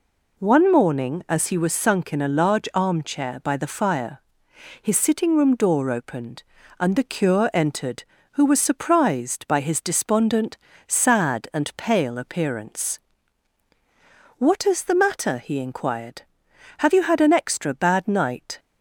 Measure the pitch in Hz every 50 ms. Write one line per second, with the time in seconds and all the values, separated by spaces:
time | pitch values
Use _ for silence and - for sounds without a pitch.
0 | _ _ _ _ _ _ _ _ 190 202 240 302 359 392 370 302 214 165 147 135
1 | 131 123 143 180 - - 165 156 - - 190 170 165 160 - - - 226 202 185
2 | - - 156 147 143 139 139 151 170 190 208 214 - - - 190 190 190 180 160
3 | 147 - - - 135 127 127 131 _ 151 143 135 151 - - - 220 196 180 139
4 | 120 113 139 _ _ _ _ _ _ _ _ - - - - - _ - 202 -
5 | - - 302 - 359 330 320 302 294 269 254 - 220 190 165 143 131 131 123 120
6 | - - - 127 120 117 123 - _ _ _ _ - - - _ 180 185 196 277
7 | 254 _ - - 208 185 185 196 220 - - 180 156 151 - - - 127 117 -
8 | - _ _ _ _ _ _ - 285 269 294 - - - 277 _ - - 339 339
9 | 294 208 143 123 120 123 - - - - 156 147 131 151 160 - _ 180 165 -
10 | - - 214 220 226 220 233 220 220 - - _ _ _ - - _ - - -
11 | - 254 240 214 175 139 127 113 - - - 156 143 - _ - - 220 233 196
12 | 147 120 120 123 123 _ - 175 165 147 123 110 107 - _ - - - - -
13 | _ _ _ _ _ _ _ _ _ _ _ _ _ _ _ _ _ _ _ _
14 | _ _ _ _ _ _ _ _ 240 294 392 - - 403 359 - - - 359 359
15 | 392 403 - - - 185 131 120 - - 147 135 131 131 127 - - 135 120 117
16 | 117 120 - - _ _ _ _ _ _ _ _ - - - - - 302 - 381
17 | 339 - 339 294 311 302 349 - _ - - - - 147 131 _ 185 175 185 190
18 | 185 - 202 196 156 123 127 - _ - - - _ _ _ _